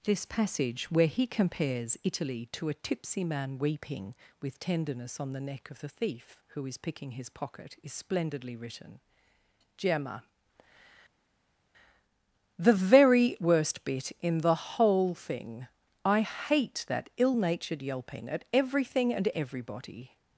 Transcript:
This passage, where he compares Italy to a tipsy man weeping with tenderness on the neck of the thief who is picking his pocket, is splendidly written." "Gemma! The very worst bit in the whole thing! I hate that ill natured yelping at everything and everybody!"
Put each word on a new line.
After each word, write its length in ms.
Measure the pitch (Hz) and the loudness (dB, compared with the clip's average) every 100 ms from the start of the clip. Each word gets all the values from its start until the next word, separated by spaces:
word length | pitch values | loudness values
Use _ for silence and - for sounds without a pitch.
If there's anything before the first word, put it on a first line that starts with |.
This 220 | - 202 | 0 -2
passage, 640 | - - 208 - 127 120 - | -2 -2 -2 0 -2 -2 0
where 180 | 165 160 | 4 4
he 200 | - 254 | 2 0
compares 680 | - 185 - 143 123 117 - | 2 0 0 -2 -2 -4 -2
Italy 440 | 185 - 143 120 117 | -4 -2 -4 -6 -8
to 160 | - 160 | -6 -4
a 40 | |
tipsy 500 | 143 - - - - | -6 -6 -6 -4 -4
man 360 | 175 147 135 135 | -2 -2 -4 -2
weeping 560 | 147 151 - 131 95 - - _ | -2 -2 -6 -8 -8 -12 -20 _
with 160 | 143 - | -10 -8
tenderness 640 | - 165 151 123 120 - | -4 -2 -2 -6 -8 -8
on 140 | 139 | -8
the 80 | 135 | -6
neck 280 | 139 139 - | -8 -12 -14
of 120 | 127 | -14
the 80 | 143 | -14
thief 520 | _ 220 120 - - _ | _ -6 -6 -16 -20 _
who 160 | - | -8
is 140 | 135 - | -8 -8
picking 320 | - - 139 | -8 -8 -10
his 180 | 120 123 | -10 -12
pocket, 480 | - 135 - - - | -10 -10 -10 -18 -18
is 100 | 151 | -14
splendidly 640 | - - 185 160 139 123 | -14 -4 -2 -2 -6 -10
written." 440 | 117 117 - - 92 _ _ _ _ _ _ _ - | -10 -12 -14 -18 -20 _ _ _ _ _ _ _ -4
"Gemma! 460 | 190 156 135 107 _ _ _ _ _ - - - _ _ _ _ _ _ _ _ _ _ _ _ _ _ _ - | 0 0 -2 -10 _ _ _ _ _ -20 -20 -20 _ _ _ _ _ _ _ _ _ _ _ _ _ _ _ 2
The 160 | 180 | 4
very 640 | 196 185 262 269 247 240 - | 4 8 10 10 8 4 2
worst 440 | 165 165 151 - | 4 4 4 -4
bit 280 | - 135 - - | -4 -4 -6 -4
in 180 | 170 165 | -2 2
the 160 | 165 | 2
whole 580 | 160 - - 226 190 185 | 2 -2 4 4 6 2
thing! 540 | 170 - 131 113 113 127 _ _ _ | -2 -8 -8 -8 -12 -14 _ _ _
I 180 | 196 208 | 2 2
hate 640 | 214 - - 302 240 - - | 0 -6 0 2 2 -6 -4
that 240 | 120 - - | -6 -6 0
ill 220 | 254 240 | 2 2
natured 460 | 175 170 - 151 | 0 -2 -4 -6
yelping 480 | 135 131 - 123 117 | -4 -6 -8 -10 -6
at 160 | 165 - | -8 0
everything 580 | 254 262 277 269 262 247 | 0 2 0 0 0 0
and 160 | 226 190 | 0 0
everybody!" 880 | 165 135 131 120 107 - 104 127 _ _ | -2 -4 -6 -8 -10 -12 -14 -16 _ _